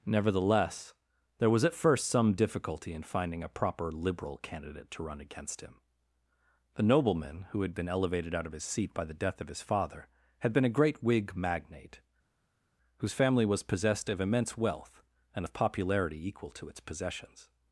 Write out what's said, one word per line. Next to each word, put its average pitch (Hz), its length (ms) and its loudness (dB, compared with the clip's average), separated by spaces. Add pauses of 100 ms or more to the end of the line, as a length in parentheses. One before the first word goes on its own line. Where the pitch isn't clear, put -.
Nevertheless 101 880 2 (440)
there 113 120 4
was 113 160 6
at 170 80 2
first - 340 2
some 113 260 4
difficulty 92 600 -2
in 80 80 -8
finding 85 420 -4
a 82 60 -8
proper 87 420 -2
Liberal 80 460 -4
candidate 73 540 -12
to - 120 -10
run 76 160 -8
against - 420 -12
him. - 200 -18 (960)
The - 80 2
nobleman 95 680 4
who 101 140 -2
had 90 100 -2
been 87 160 -4
elevated 87 460 0
out 82 100 -2
of 78 60 -8
his 78 120 -10
seat - 300 -2
by 85 120 -4
the 80 80 -10
death 92 280 -4
of 76 60 -8
his 82 140 -12
father 90 460 -2 (320)
had 117 140 0
been 131 120 4
a 117 120 2
great 147 260 2
Whig 113 320 2
magnate, 85 680 -6 (1000)
whose 104 120 0
family 131 340 4
was 101 180 2
possessed 107 440 0
of 98 140 -2
immense 113 360 0
wealth - 440 -4 (340)
and 95 80 -4
of 85 120 -8
popularity 92 720 0
equal 98 260 -8
to - 160 -14
its - 120 -16
possessions. - 680 -10 (220)